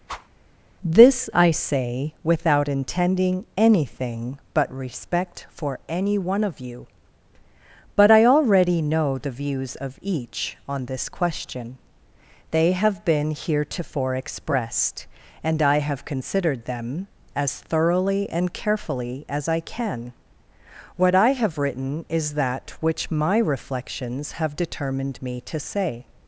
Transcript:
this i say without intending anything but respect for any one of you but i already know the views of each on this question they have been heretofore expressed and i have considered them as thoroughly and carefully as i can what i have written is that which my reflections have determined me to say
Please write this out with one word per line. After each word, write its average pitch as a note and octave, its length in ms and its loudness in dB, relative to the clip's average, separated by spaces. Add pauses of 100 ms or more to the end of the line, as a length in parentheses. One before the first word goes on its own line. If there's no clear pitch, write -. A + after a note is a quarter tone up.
(840)
this G#3 520 8
i F3 160 6
say C3 720 -2
without D3+ 440 2
intending F3+ 800 0 (100)
anything C3+ 840 0 (160)
but D3 180 2
respect C3+ 800 -6
for C#3 260 -4 (120)
any G3+ 260 0
one F#3+ 260 -2
of F#3 160 -4
you B2 280 -10 (1080)
but G#3 140 6
i A3 140 8
already G3 560 4
know D3+ 380 0
the C3+ 120 -4
views C3+ 440 -4
of C3+ 260 -8
each - 560 -6 (100)
on C3+ 200 -4
this C3 240 -6
question C3 680 -4 (760)
they E3 220 4
have F#3 320 0
been D3+ 280 2
heretofore D3 840 -2
expressed - 920 -4 (360)
and D#3+ 180 0
i D3 200 4
have C#3+ 260 -4
considered C#3+ 580 -2
them B2+ 440 -6 (280)
as C#3+ 240 -2
thoroughly F#3 680 0
and F3+ 200 0
carefully C3+ 760 -4
as C#3+ 220 -4
i C3+ 100 0
can B2+ 540 -6 (840)
what F3+ 200 4
i A3 180 6
have A3+ 260 -2
written C#3 500 -2
is D3+ 260 -4
that C3 440 -2
which - 320 -2
my D#3+ 280 0
reflections C3+ 920 -4
have D3+ 220 -4
determined C3+ 640 -4
me B2 200 -6
to - 180 -6
say D3 460 -4 (220)